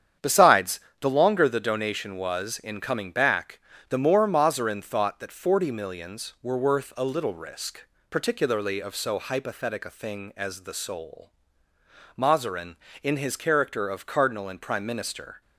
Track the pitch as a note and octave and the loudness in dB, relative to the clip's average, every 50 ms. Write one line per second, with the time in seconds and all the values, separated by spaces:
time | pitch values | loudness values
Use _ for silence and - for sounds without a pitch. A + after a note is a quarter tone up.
0 | _ _ _ _ - C#3 - - F#3+ D#3+ A#2 G2 F#2 - - - _ _ _ _ | _ _ _ _ -4 2 8 10 10 12 10 8 6 0 -8 -8 _ _ _ _
1 | - C3+ C3 C#3+ E3 G3+ G#3+ F#3+ D#3+ C3 A#2 A2+ G2+ A#2 A2 G#2+ G#2+ G#2+ G2+ - | -2 2 4 6 6 6 6 4 2 2 2 0 0 0 -2 0 -2 -2 -4 -4
2 | - G#2 F#2+ F#2 F#2 F#2 F2+ F2+ G2 A2 A2+ - - G#2+ G#2+ G2+ - - B2+ A2+ | -8 -8 -8 -6 -4 -2 -2 -2 -4 -6 -8 -10 -10 -10 -10 -10 -6 -4 -4 -4
3 | G2 F2+ E2+ A#2 C3+ C#3 G#2 F2 - - - _ _ _ - - _ _ - B2+ | -4 -6 0 2 2 2 2 0 -4 -10 -20 _ _ _ -20 -20 _ _ -4 2
4 | C3+ D#3 F#3 G#3+ A3 G#3 F3+ D3 D3 D#3+ D3 C#3 A#2+ A2 G#2 G2+ - - - A2 | 4 4 6 6 4 4 4 4 4 4 2 0 -4 -4 -4 -6 -8 -4 -2 0
5 | G#2 G2+ - _ A2+ - - - - F3 F#3+ G3 F#3 D3 A#2+ G#2+ G2+ F#2+ F#2 F2 | 0 0 -2 _ -16 -16 -16 -4 0 2 2 2 2 -2 -4 -6 -6 -8 -8 -10
6 | E2+ F2 G2+ A2+ - - - _ - B2 B2+ B2+ B2+ C#3 C#3 C#3 C3 - - - | -10 -12 -12 -12 -12 -14 -14 _ -6 -4 -2 0 2 2 2 0 -2 -8 -6 -4
7 | C3 C3+ C3 E3 D#3+ A2+ F2+ E2 D#2+ D#2 - - - - - - - _ _ _ | -4 -2 -2 -2 -4 -4 -6 -6 -12 -14 -12 -10 -10 -10 -12 -14 -20 _ _ _
8 | _ _ - - - A#3+ A#3 - D#3+ B2+ A#2 G#2 G2+ G2+ G2 G2 F#2+ G2+ - - | _ _ -6 -2 -2 -2 0 0 0 0 0 0 0 -2 -4 -4 -6 -8 -8 -6
9 | - B2 G#2+ F#2+ - - C3 C3+ - B2 A2 - - A#2 G#2+ G2+ - F2+ - - | -4 -2 -4 -4 -4 -4 -6 -4 -4 -6 -8 -6 -6 -6 -6 -6 -10 -12 -14 -10
10 | - A2 G#2 G2+ G2 G2+ - F#2+ G2 G2 F2+ F#2 F#2 F#2+ F2+ - - - F#2+ E2+ | -10 -8 -8 -8 -12 -14 -8 -8 -8 -8 -8 -10 -12 -10 -10 -8 -8 -8 -8 -10
11 | D#2+ D#2 - - - _ _ _ _ _ _ _ _ _ _ _ _ _ _ - | -10 -12 -16 -20 -20 _ _ _ _ _ _ _ _ _ _ _ _ _ _ -20
12 | - - _ - B2+ C#3+ D#3+ D3+ B2 A2 F#2 F2 E2+ F2 E2 _ _ - - - | -20 -20 _ 0 4 4 4 4 2 -6 -6 -8 -10 -12 -16 _ _ -20 -20 -6
13 | - C#3 D3+ C#3 C#3 C3 - - - E3 D#3 D3 C3+ - - A#2 G2+ G2 G2 F#2 | -2 -2 -2 0 -2 -6 -6 -4 0 2 2 2 2 0 -2 -4 -4 -4 -4 -8
14 | - - - D3+ C3+ C3 A2+ G#2 G2 F#2+ F#2 F2+ - - A#2+ G2+ G2 A2+ A#2+ A2+ | -10 -2 0 2 2 2 0 -6 -8 -8 -10 -12 -6 -4 -4 -4 -4 -6 -6 -6
15 | G2 - - - D2+ - - - _ _ _ | -6 -8 -10 -10 -14 -16 -20 -20 _ _ _